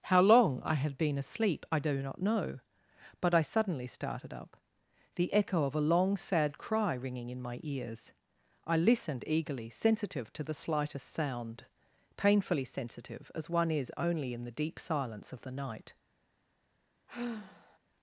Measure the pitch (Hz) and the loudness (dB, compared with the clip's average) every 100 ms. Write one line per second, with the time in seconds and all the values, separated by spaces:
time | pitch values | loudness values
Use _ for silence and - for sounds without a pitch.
0 | - 185 196 240 190 127 - 151 147 135 | 6 6 10 8 8 0 0 0 0 0
1 | 151 139 - - 220 156 - 151 147 139 | 0 0 -4 -2 0 -2 -2 0 0 -2
2 | 139 - 196 220 135 135 _ _ _ _ | -4 -2 0 0 -2 -6 _ _ _ _
3 | - - 175 165 156 220 214 143 127 - | -20 -2 4 4 4 0 0 -2 -4 -6
4 | 135 123 143 123 - - _ _ _ _ | -6 -4 -8 -10 -12 -18 _ _ _ _
5 | _ - 185 208 202 180 143 151 151 170 | _ -2 2 2 2 2 2 2 2 4
6 | 190 202 - 175 151 143 - 220 202 127 | 4 0 0 2 2 -2 -4 0 0 -2
7 | 127 127 120 127 123 123 151 139 120 113 | -4 -6 -6 -6 -6 -6 -4 -4 -4 -8
8 | - _ _ _ _ _ - 165 180 247 | -12 _ _ _ _ _ 0 4 4 4
9 | - 127 - 156 151 131 113 - 220 220 | 0 -4 0 -2 0 -6 -6 2 2 2
10 | 196 143 110 - 151 151 - 151 143 143 | 0 -4 -6 -6 -6 -4 0 0 0 -4
11 | - - 147 123 117 117 - _ _ _ | -6 -2 -2 -2 -6 -10 -16 _ _ _
12 | _ - 202 208 - 156 131 - 120 - | _ 0 4 4 4 0 0 -4 -6 -8
13 | - 107 - - 156 170 165 156 123 - | -10 -12 -8 -8 0 2 2 0 -2 -2
14 | 170 170 131 120 120 117 151 - - 151 | 0 0 -2 -4 -6 -4 -4 -4 -4 -2
15 | 123 107 - 123 131 131 135 110 - - | -2 -6 -10 -10 -8 -6 -6 -8 -12 -18
16 | _ _ _ _ _ _ _ _ _ _ | _ _ _ _ _ _ _ _ _ _
17 | _ 240 240 220 185 180 _ _ _ _ | _ -8 -6 -6 -12 -20 _ _ _ _